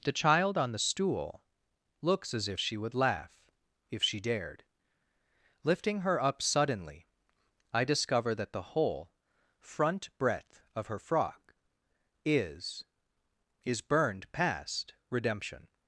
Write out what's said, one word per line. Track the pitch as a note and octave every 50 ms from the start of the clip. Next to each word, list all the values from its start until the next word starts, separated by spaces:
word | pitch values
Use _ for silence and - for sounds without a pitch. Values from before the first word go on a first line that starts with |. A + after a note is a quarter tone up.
| -
The | D3
child | C3+ - - D#3 D3+ E3+ F#3+ G3 G3
on | F#3 C3+ B2
the | A2+ G#2
stool | - - - - G3 F#3+ C3+ F2 D2 D2+ - - _ _ _ _ _ _ _ _ _ _ _ _
looks | - D#3+ F#3+ F#3 - - -
as | A2+ G2
if | G2+ F#2+
she | - - - A2+
would | G#2+ G#2+ A2+ A2
laugh, | B2+ C3 B2+ G#2 D#2 C#2 - _ _ _ _ _ _ _ _ _ _ _ _
if | - A2
she | - - - G#2
dared. | G2 A#2 A#2 G#2 F2 E2 - - _ _ _ _ _ _ _ _ _ _ _ _ _ _ _ _ _ _ _ _ -
Lifting | D3 F3+ - - G#3 G#3 G3+
her | F3+ F#3+ F3 C3+
up | B2+ C#3 - _
suddenly, | - - - D3 D3 C#3 B2 G2 E2+ D2+ D2 - _ _ _ _ _ _ _ _ _ _ _ _ _ _
I | - A2+
discover | B2+ B2 D3 - - - C#3 A#2+ A2+ A#2+ A2+
that | G#2 G#2 -
the | - G2+ F#2 - -
whole | D#3 D#3 A2+ D2+ C#2 D2+ _ _ _ _ _ _ _ _ _ _ _
front | _ - - - D3+ D#3 F#3 G3 - - _ _
breadth | C3 A#2+ G2+ E2 - _ - - _ _ _
of | A#2 G#2+ -
her | - -
frock | - - E3 D#3 A2 D2+ - - _ - _ _ _ _ _ _ _ _ _ _ _ _ _ _ _
is | D3+ D3+ C3+ G2+ E2 C#2+ E2 - - - - - _ _ _ _ _ _ _ _ _ _ _ _ _ _ _ _
is | A#2+ B2 A2
burned | - _ C#3+ D#3 D#3 A#2+ G2 F#2+ - _
past | - - F3 E3 G2+ D2+ - - - - - - _ _ _ _
redemption. | B2+ B2 A2+ A#2+ G#2+ G2+ - - - C2 - _ _ _ _